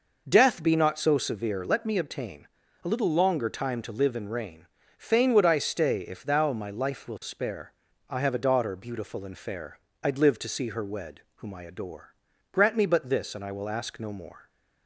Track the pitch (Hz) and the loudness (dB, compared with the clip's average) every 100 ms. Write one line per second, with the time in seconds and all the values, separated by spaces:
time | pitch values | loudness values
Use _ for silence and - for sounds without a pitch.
0 | _ _ - 180 254 - 160 160 156 151 | _ _ 4 6 6 4 2 4 4 4
1 | 160 143 - 107 113 98 92 226 220 208 | 2 2 0 -4 -2 -2 0 -2 0 -2
2 | 151 - 113 73 - _ _ _ 170 233 | -2 -8 -8 -12 -20 _ _ _ -4 0
3 | 196 160 190 170 113 - 135 120 110 107 | 2 4 2 2 -2 -2 -4 -4 -6 0
4 | 139 117 104 117 101 80 - _ _ _ | 0 0 -6 -6 -6 -12 -20 _ _ _
5 | - 226 262 226 175 156 - - 151 107 | 0 2 6 6 6 2 0 0 0 0
6 | 87 95 - 147 156 117 104 104 135 135 | -4 -8 -2 0 0 -2 -6 -4 -4 -6
7 | - 104 - - 120 90 76 _ _ _ | -10 -10 -10 -6 -6 -6 -14 _ _ _
8 | _ 127 139 123 131 131 107 92 113 113 | _ -2 0 0 2 2 0 -6 -8 -8
9 | 104 104 95 92 - 92 76 - _ _ | -6 -8 -8 -10 -10 -8 -10 -14 _ _
10 | 143 131 147 123 117 - 120 104 101 101 | -2 4 4 4 -8 -6 -4 -4 -6 -6
11 | 80 73 _ _ 107 90 87 90 92 78 | -8 -14 _ _ -12 -10 -12 -10 -10 -10
12 | - _ _ _ _ - 214 233 196 165 | -16 _ _ _ _ 2 4 4 2 2
13 | 127 127 - 104 101 101 104 110 - - | 2 -2 -2 -8 -8 -6 -4 -4 -6 -10
14 | 107 101 80 - _ _ _ _ | -10 -8 -12 -18 _ _ _ _